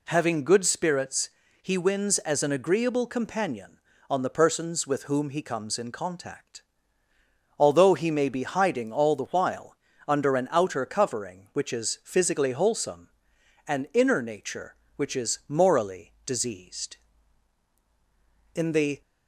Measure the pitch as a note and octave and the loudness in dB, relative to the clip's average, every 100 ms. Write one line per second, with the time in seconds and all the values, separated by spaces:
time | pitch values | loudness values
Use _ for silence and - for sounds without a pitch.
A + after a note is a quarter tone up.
0 | - E3 E3 D#3+ C3 G3+ F3+ - E3 C#3 | 0 2 2 0 4 4 4 0 0 0
1 | C3+ - - _ _ _ - F#3 F3 G3 | -2 -4 -6 _ _ _ -4 0 0 0
2 | G3+ - - C#3+ D3 C#3 B2 G#3 B3 B3 | 0 -2 0 -2 0 -2 0 2 2 0
3 | A#3+ B3 A3+ A3 G3 A2 F2+ _ _ _ | -2 -4 -4 -4 -4 -6 -12 _ _ _
4 | _ C#3 B2+ - D#3+ D#3 E3 D#3+ C#3 C3 | _ -2 -2 4 4 4 -6 -6 -4 -4
5 | - C#3+ D3 D3 - A2+ G#2+ A2+ A#2+ - | 0 -2 -2 -8 -6 -8 -6 -8 -8 -8
6 | F3 F3 G#2 E2+ _ - _ _ _ _ | -8 -8 -14 -18 _ -20 _ _ _ _
7 | _ _ _ _ _ - D3 C#3+ F#3+ D3+ | _ _ _ _ _ 2 4 8 6 6
8 | E3 D3 C#3+ B2+ B2+ F3+ F#3+ B2+ A2 A#2 | 0 0 -2 -2 -4 0 0 -2 -6 0
9 | D3+ C#3 B2+ F3+ E3+ F#2 - _ _ _ | 2 2 -2 0 0 -4 -14 _ _ _
10 | - D3 C#3 C3 B2+ E3 F3+ C#3+ B2+ G3 | -2 0 2 0 0 0 2 -2 -4 0
11 | G3+ A2+ F#2+ F#2+ - G#2+ - A#2+ G#2+ - | 0 0 -10 -16 -8 -6 -4 -4 -6 -8
12 | - F#3 E3+ D#3 C3+ B2+ G3+ A3 - F2 | -2 0 0 0 -2 2 0 0 -8 -10
13 | F2 _ _ _ _ _ - C#3+ C3+ D#3+ | -20 _ _ _ _ _ -6 -6 0 2
14 | C4+ G3 A2+ G#2 - A2 F2+ _ _ - | 2 0 -2 -10 -12 -12 -14 _ _ -6
15 | C#3+ C3 A2+ - - D3+ F#3 C#3+ G2+ F#2 | -4 -2 -4 -6 -4 4 4 4 0 -8
16 | - _ - B2 B2 F#2 F2+ - - - | -18 _ -8 -4 -4 -8 -14 -14 -14 -16
17 | _ _ _ _ _ _ _ _ _ _ | _ _ _ _ _ _ _ _ _ _
18 | _ _ _ _ _ - E3 D#3 D3 C#3 | _ _ _ _ _ -6 0 0 0 -4
19 | _ _ | _ _